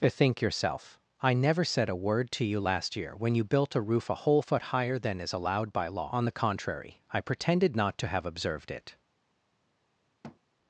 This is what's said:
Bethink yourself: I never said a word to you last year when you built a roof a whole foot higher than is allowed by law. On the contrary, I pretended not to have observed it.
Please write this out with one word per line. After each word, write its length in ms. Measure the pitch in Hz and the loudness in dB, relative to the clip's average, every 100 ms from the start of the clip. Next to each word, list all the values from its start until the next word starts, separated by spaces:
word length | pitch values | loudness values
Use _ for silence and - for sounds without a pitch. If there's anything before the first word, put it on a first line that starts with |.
Bethink 400 | 135 - 139 120 | 2 4 2 4
yourself: 580 | 107 - 85 69 - - _ _ | -2 0 -2 -4 -10 -20 _ _
I 140 | 131 | 2
never 280 | 123 139 160 | 4 2 2
said 240 | 170 - 107 | 0 0 0
a 80 | |
word 360 | 90 98 110 120 | 0 0 0 0
to 140 | - | -2
you 140 | 110 104 | 0 0
last 360 | 95 92 - | 0 0 -2
year 200 | 110 92 | -6 -8
when 200 | 98 117 | -4 0
you 80 | 117 | 0
built 320 | 104 139 143 | 2 2 2
a 60 | 127 | -2
roof 280 | 104 117 - | 0 0 0
a 60 | |
whole 260 | - - 147 | -2 4 4
foot 320 | - 127 - | 4 -2 0
higher 260 | 131 123 131 | -2 0 -2
than 240 | 117 92 | -2 -4
is 120 | 85 | -4
allowed 400 | 92 87 101 110 | -4 0 0 -2
by 160 | 101 85 | -2 -4
law. 220 | 95 76 | -4 -4
On 140 | 123 | 0
the 120 | 117 - | -2 0
contrary, 640 | 110 101 - 76 - - _ | 0 0 -4 -6 -10 -18 _
I 120 | 107 | -4
pretended 520 | - 120 - 175 185 | -2 -2 2 2 2
not 220 | 113 101 - | 2 0 0
to 80 | 98 | -2
have 200 | 92 85 | -2 -4
observed 440 | 82 92 76 - | -4 -4 -4 -8
it. 260 | - - - _ _ _ _ _ _ _ _ _ _ _ _ - _ _ _ | -12 -12 -20 _ _ _ _ _ _ _ _ _ _ _ _ -20 _ _ _